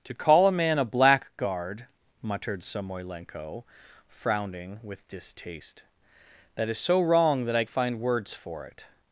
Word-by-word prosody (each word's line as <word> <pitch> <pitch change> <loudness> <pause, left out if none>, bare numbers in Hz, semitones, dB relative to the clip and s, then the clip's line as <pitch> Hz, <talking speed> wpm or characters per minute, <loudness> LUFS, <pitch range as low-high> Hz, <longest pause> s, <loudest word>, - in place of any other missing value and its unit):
"To 125 - -10
call 155 +8 +6
a - - +4
man 165 -4 +1
a 135 - +1
blackguard!" 115 -5 +1 0.4
muttered 100 -3 -6
Samoylenko, 90 -1 -9 0.4
frowning 100 -1 -5
with 100 -3 -14
distaste 85 -3 -12 0.7
"that 110 - -3
is 115 -1 -3
so 180 +1 +3
wrong 165 -6 +3
that 115 0 -2
I 115 - +2
find 125 0 -3
words 120 -3 -2
for - - -11
it!" - - -17
115 Hz, 140 wpm, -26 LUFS, 95-135 Hz, 0.7 s, call